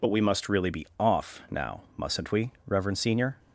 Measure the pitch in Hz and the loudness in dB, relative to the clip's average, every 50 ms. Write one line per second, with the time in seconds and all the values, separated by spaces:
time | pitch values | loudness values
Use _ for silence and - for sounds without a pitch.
0 | - 113 104 110 107 101 98 - - - 101 98 92 90 85 78 76 - - - | 2 2 2 4 4 4 2 0 0 0 0 2 2 0 -2 -4 -10 -12 -4 0
1 | 104 113 98 78 - - - - - - - 71 67 55 50 - - - - - | 2 4 4 2 0 -6 -16 -18 -12 -8 -6 -4 -4 -6 -8 -10 -14 -14 -8 -8
2 | - 69 - - 82 - 104 107 113 131 _ - _ - 101 98 92 101 98 - | -6 -4 -4 -6 -4 -2 0 0 0 -2 _ -16 _ 0 0 0 2 0 -2 0
3 | - 117 110 117 123 131 139 - - _ | 0 0 2 2 0 -2 -2 -8 -18 _